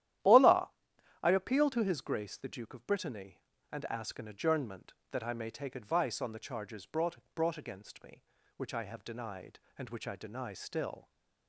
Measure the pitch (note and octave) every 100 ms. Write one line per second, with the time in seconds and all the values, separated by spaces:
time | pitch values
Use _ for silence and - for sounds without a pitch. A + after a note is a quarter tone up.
0 | _ _ F#3+ A#3+ C4 A#2+ - _ _ _
1 | _ _ E3+ F#3+ - C4+ D4 A#3+ G3 D3+
2 | - A#2+ G#2 - C3 - A2+ A#2 - G3+
3 | D#3 G#2+ G2 - _ _ _ A#2+ - A2+
4 | A2+ - G#2+ G2+ D#3+ D#3 A#2+ F#2+ - _
5 | _ C3 A#2 A#2 A2+ - C#3 B2+ G#2 E3+
6 | C#3 - A#2+ A2 - B2 G#2 G#2+ - D#3
7 | E3+ - _ - E3 C#3 A#2+ G2 - -
8 | - C#2+ _ _ _ - B2+ B2 G2+ A2+
9 | A2+ A#2 A2+ F#2+ G#2 - _ - B2+ A2+
10 | A#2+ G2 G#2 A#2 A#2+ F#2 - E3 B2+ -
11 | - _ _ _